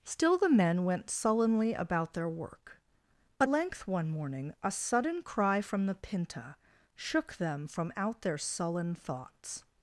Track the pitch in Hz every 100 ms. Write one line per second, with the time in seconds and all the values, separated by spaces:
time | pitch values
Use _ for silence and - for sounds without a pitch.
0 | - - 330 359 381 240 175 175 180 180
1 | - - 226 220 226 220 220 - 170 170
2 | 165 170 170 165 151 - - - _ _
3 | _ _ _ _ 262 294 359 - - 185
4 | 160 156 143 135 - - 196 - - 240
5 | 285 339 - - 202 202 208 196 196 190
6 | - 185 170 - 120 - _ _ _ -
7 | - 311 - - 165 143 151 - 165 -
8 | 202 226 190 147 - - 170 175 170 170
9 | - 127 - _ - - _ _